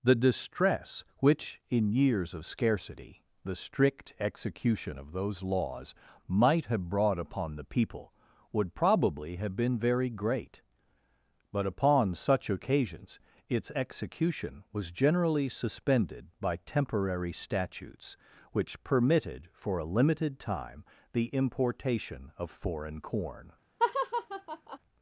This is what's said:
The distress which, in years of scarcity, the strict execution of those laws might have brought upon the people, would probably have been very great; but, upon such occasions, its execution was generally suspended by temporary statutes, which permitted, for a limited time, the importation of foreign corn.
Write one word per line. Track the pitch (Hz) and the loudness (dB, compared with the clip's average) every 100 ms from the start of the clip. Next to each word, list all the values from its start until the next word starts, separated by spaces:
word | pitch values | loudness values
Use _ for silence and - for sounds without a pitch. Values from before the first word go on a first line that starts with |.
The | 123 | 6
distress | 123 127 - - - 185 - - - - _ | 6 6 2 -8 0 2 2 -6 -16 -16 _
which, | 135 147 - - _ | 4 4 -2 -16 _
in | 120 107 | 2 4
years | 120 139 107 85 | 4 4 2 -2
of | 87 | -6
scarcity, | - - 117 104 - 78 65 - _ _ | -10 -2 0 0 -4 -14 -16 -20 _ _
the | 95 | -8
strict | 90 - - 139 - - - | -8 -8 2 2 2 -20 -4
execution | 104 - 107 - 117 107 - 69 | -4 -4 -8 -2 0 0 -4 -10
of | 71 | -8
those | 90 101 95 | -4 -4 -4
laws | 92 92 73 64 65 - - - | -2 -2 -2 -8 -14 -18 -20 -20
might | - 92 123 165 120 | -2 4 6 4 0
have | 110 87 | -2 0
brought | 98 104 87 | 2 2 2
upon | 85 101 82 76 | -4 -4 -6 -6
the | |
people, | 73 120 113 - - _ _ _ _ | -4 0 0 -2 -16 _ _ _ _
would | 110 95 | -2 -2
probably | - 175 208 113 76 76 | 0 2 4 2 0 -8
have | 90 104 95 | -4 -4 0
been | 120 123 | 0 2
very | 120 123 127 | 2 0 -2
great; | 107 104 123 - - _ _ _ _ _ _ _ _ _ | -2 -2 -2 -6 -18 _ _ _ _ _ _ _ _ _
but, | 101 98 | -2 -2
upon | - 139 143 101 | 2 4 6 4
such | 87 - 135 - | 0 2 2 2
occasions, | 95 - 143 110 69 - - _ _ _ | -4 2 2 2 -6 -16 -20 _ _ _
its | 120 - | -2 -2
execution | 139 131 - 104 - 170 - - 69 - | -6 -6 -6 -10 -2 -2 -2 -8 -10 -8
was | 104 90 | -6 -6
generally | 87 139 175 170 151 135 | 2 4 4 2 0 -2
suspended | - 117 - - 127 92 60 80 _ | -2 -6 -2 2 4 4 -2 -16 _
by | 95 | -4
temporary | 87 - 147 139 110 98 90 87 | -4 -2 -2 0 0 0 0 -2
statutes, | - - 101 92 - - - - - - - - | -4 -4 -2 -2 -6 -14 -16 -20 -20 -20 -20 -4
which | 107 95 - | -2 -2 -6
permitted, | - 131 123 160 87 64 82 | 0 4 6 4 0 -12 -14
for | _ 107 90 | _ -4 -2
a | |
limited | 80 101 147 151 156 135 | 0 4 4 2 -2 -4
time, | - 87 60 - - - _ | -6 -6 -6 -16 -20 -20 _
the | 120 117 | -2 0
importation | 135 131 - 123 117 135 117 - 71 71 - | 0 0 0 -2 0 -2 -2 -4 -12 -14 -8
of | 85 | -8
foreign | - 92 80 78 78 | -4 -4 -4 -6 -8
corn. | - 110 78 60 - _ _ _ 480 554 539 466 - 392 - 311 - 285 _ _ | -6 -4 -4 -10 -18 _ _ _ 0 0 -2 -4 -6 -14 -12 -14 -14 -18 _ _